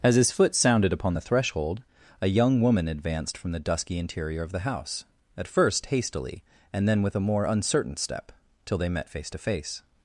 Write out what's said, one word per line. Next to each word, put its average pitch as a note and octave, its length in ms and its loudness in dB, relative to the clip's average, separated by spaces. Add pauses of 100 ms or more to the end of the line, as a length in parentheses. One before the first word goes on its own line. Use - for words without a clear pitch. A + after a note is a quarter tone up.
As B2 120 6
his B2 160 6
foot - 240 4
sounded A2 360 4
upon F2+ 220 -2
the F2 100 -2
threshold A#2 600 -2 (380)
a G2 60 0
young A#2 340 4
woman G#2+ 260 4
advanced D#2+ 480 -4
from F2 160 -6
the E2+ 80 -4
dusky E2+ 380 -2
interior E2 440 -4
of E2 100 -6
the F#2 80 -4
house, F#2+ 460 -6 (320)
at F#2 120 -8
first - 380 2
hastily, E2+ 560 -4 (300)
and G2+ 160 0
then G#2+ 140 2
with G2+ 140 -2
a G#2 40 0
more G#2 260 0
uncertain G2 500 0
step, - 360 -10 (320)
till G2 140 -2
they F2 100 0
met F2 220 -4
face - 220 -10
to - 80 -10
face. - 460 -6 (200)